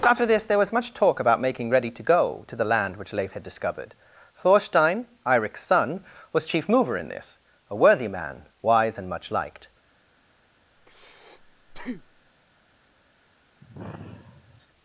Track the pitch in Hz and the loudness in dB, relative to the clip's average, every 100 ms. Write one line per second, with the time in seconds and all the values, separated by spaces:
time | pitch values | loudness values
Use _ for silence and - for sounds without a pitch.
0 | 240 240 233 220 - 208 196 233 233 - | 2 2 2 2 2 0 2 0 -4 2
1 | 190 147 120 113 131 123 117 127 117 117 | 2 4 2 2 0 -4 2 2 0 -6
2 | 117 170 107 55 - 120 107 113 98 95 | 2 2 2 -4 -12 -4 0 0 0 -6
3 | 95 101 95 101 90 - 90 80 - _ | -6 -6 -6 -8 -14 -6 -6 -6 -14 _
4 | _ - - _ 180 202 - 170 156 208 | _ -20 -20 _ 4 4 4 2 2 0
5 | 247 _ 123 127 107 - - 180 117 185 | -8 _ 0 0 0 -8 2 2 2 -4
6 | - - - 160 - 165 147 247 170 95 | -12 -20 -4 -2 0 -4 2 2 2 -4
7 | 73 50 - - _ _ _ 104 175 190 | -6 -12 -14 -20 _ _ _ 4 4 4
8 | 110 95 73 64 - _ 110 113 113 104 | 0 -6 -10 -12 -20 _ 2 4 2 -4
9 | 92 85 - 104 76 - - _ _ _ | -10 -10 -4 -4 -4 -12 -20 _ _ _
10 | _ _ _ _ _ _ _ _ _ - | _ _ _ _ _ _ _ _ _ -20
11 | - - - - - _ _ - 240 190 | -20 -20 -20 -20 -20 _ _ -14 -12 -12
12 | - _ _ _ _ _ _ _ _ _ | -16 _ _ _ _ _ _ _ _ _
13 | _ _ _ _ _ _ - - - - | _ _ _ _ _ _ -20 -16 -16 -14
14 | - - - - _ _ _ _ | -18 -20 -20 -20 _ _ _ _